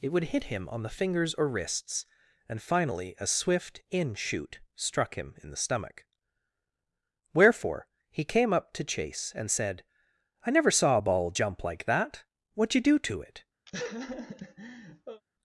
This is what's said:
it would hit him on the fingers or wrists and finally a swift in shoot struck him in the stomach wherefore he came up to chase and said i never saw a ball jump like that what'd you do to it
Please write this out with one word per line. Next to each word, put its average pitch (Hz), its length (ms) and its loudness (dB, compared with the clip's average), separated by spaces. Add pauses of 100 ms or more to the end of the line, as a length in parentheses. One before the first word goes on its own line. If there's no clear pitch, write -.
it 135 80 -4
would 170 160 2
hit 277 200 -2
him 95 240 -4
on 113 140 -6
the 110 60 -6
fingers 175 460 0
or 151 120 2
wrists - 580 -4 (440)
and 110 120 -6
finally 92 580 0
a 101 80 -4
swift - 540 0 (100)
in 160 240 0
shoot - 440 -6 (160)
struck - 400 -2
him 69 260 -8
in 76 100 -14
the 71 60 -10
stomach - 480 -4 (1300)
wherefore 156 540 6 (220)
he - 140 -4
came 226 280 2
up - 220 0
to 175 100 -6
chase - 520 -6
and 107 160 -4
said 98 320 -2 (600)
i - 60 -2
never 294 220 6
saw 139 260 6
a 107 60 6
ball 92 320 2
jump 101 340 -2
like 85 200 -6
that 180 400 0 (280)
what'd 220 220 0
you 262 60 6
do 285 180 6
to - 240 -4
it - 220 -18 (2000)